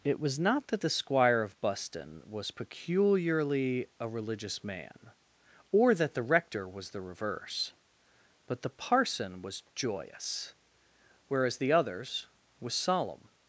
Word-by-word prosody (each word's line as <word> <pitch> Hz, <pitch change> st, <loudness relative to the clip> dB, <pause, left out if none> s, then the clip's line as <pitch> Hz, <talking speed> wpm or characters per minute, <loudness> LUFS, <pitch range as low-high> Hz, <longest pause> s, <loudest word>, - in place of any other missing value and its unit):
It 140 Hz, -1 st, +1 dB
was 145 Hz, -1 st, -1 dB
not 240 Hz, -, +3 dB
that 220 Hz, -, -2 dB
the 165 Hz, -, 0 dB
Squire 125 Hz, -6 st, +5 dB
of 105 Hz, -3 st, -6 dB
Buston 80 Hz, +2 st, -4 dB
was 105 Hz, -1 st, -6 dB
peculiarly 160 Hz, -9 st, +1 dB
a 115 Hz, -, -4 dB
religious 110 Hz, -3 st, -5 dB
man, -, -, -9 dB, 0.7 s
or 235 Hz, +4 st, +8 dB
that 165 Hz, -7 st, 0 dB
the 125 Hz, -, -1 dB
rector 125 Hz, -, +2 dB
was 95 Hz, -1 st, -11 dB
the 100 Hz, -, -8 dB
reverse: 90 Hz, -2 st, -4 dB, 0.8 s
but -, -, -5 dB
the -, -, -4 dB
parson 90 Hz, -1 st, +1 dB
was 95 Hz, +1 st, -8 dB
joyous, -, -, -4 dB, 0.8 s
whereas 130 Hz, -3 st, +1 dB
the 135 Hz, +2 st, +2 dB
others 165 Hz, 0 st, +1 dB, 0.3 s
was 120 Hz, 0 st, -4 dB
solemn. 180 Hz, -2 st, 0 dB
130 Hz, 135 wpm, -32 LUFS, 105-165 Hz, 0.8 s, or